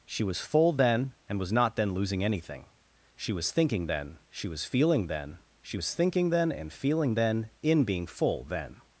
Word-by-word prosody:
She - - -3
was 95 -4 -2
full 160 +3 +4
then 130 -1 +3 0.2
and 100 0 -2
was 95 0 -4
not 115 -1 +3
then 105 -3 0
losing 95 0 -1
anything. 85 - -3 0.5
She - - -4
was 85 -2 -1
thinking 120 - +1
then, 75 +1 -4
she - - -7
was 80 -1 -5
feeling 140 - +3
then, 75 -2 -6 0.2
she - - -7
was 85 - -2
thinking 175 0 +2
then 170 -2 +3
and 80 - -9
feeling 145 -4 +1
then 110 -1 +1
in 155 -3 +5
being 90 -4 -2
full - - -1
then. - - -7
110 Hz, 195 wpm, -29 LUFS, 90-145 Hz, 0.5 s, in